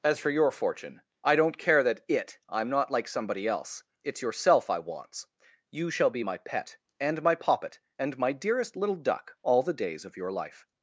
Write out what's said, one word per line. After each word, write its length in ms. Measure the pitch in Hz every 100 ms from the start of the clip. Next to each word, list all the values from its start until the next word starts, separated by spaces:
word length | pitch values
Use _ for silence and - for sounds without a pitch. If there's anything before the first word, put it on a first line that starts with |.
As 140 | 151 147
for 140 | 151
your 180 | 147 147
fortune, 520 | - 98 78 71 65 _ _
I 120 | -
don't 240 | 151 160 -
care 240 | - 151
that 180 | 123 107 -
it! 320 | 139 - - _
I'm 220 | 104 117
not 180 | 139 131
like 180 | 131 -
somebody 400 | 131 107 98 107
else; 360 | 95 - - _ _
it's 160 | 147 -
yourself 480 | 120 - 185 147 -
I 120 | 90
wants. 480 | 85 78 - - - _ _ _ _
You 220 | 143 170
shall 180 | 156 143
be 140 | 120
my 160 | 101 90
pet, 400 | - 123 - - _ _
and 200 | 143 156
my 140 | 165
poppet, 460 | 165 - 131 - - _ -
and 180 | 135 131
my 140 | 127
dearest 460 | 139 196 247 233 185
little 180 | 208
duck 400 | 185 127 - - -
all 180 | - 123
the 120 | 143
days 320 | - 95 80
of 100 | 92
your 160 | 92 92
life." 340 | 95 78 - _ _